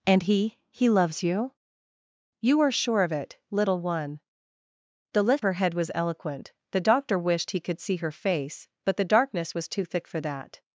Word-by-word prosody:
"And 190 -1 +6
he, 210 +3 +1
he 250 -1 +3
loves 180 -6 +3
you? 200 +9 0 0.9
You 270 +6 +4
are 295 -2 +5
sure 230 -5 +2
of 175 - -1
it, 150 -3 -5
little 200 -3 +2
one?" 160 -4 -4 0.9
The 210 - +4
lift 245 +3 +2
her 195 -2 +2
head 180 -2 0
was 170 -1 -2
eloquent; 165 -4 -4 0.2
the 190 - +2
doctor 225 +1 +3
wished 175 -1 0
he 185 - -2
could 170 0 -5
see 190 - -2
her 165 -2 -4
face, 155 -4 -3 0.2
but 195 - 0
the 200 - +1
darkness 205 -6 +2
was 170 -1 -4
too 195 -3 -3
thick 175 0 -5
for 160 - -5
that. 140 -3 -8
185 Hz, 190 wpm, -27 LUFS, 170-210 Hz, 0.9 s, And